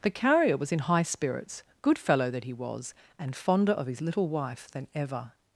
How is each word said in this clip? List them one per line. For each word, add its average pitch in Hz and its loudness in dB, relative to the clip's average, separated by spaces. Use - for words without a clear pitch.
The 208 0
carrier 262 4
was 143 -4
in 165 0
high 170 2
spirits, - -6
good 311 4
fellow 131 2
that 123 -8
he 127 -10
was, 120 -8
and 135 -6
fonder 196 4
of 135 -2
his 127 -6
little 165 -2
wife 143 -6
than 135 -10
ever. 131 -6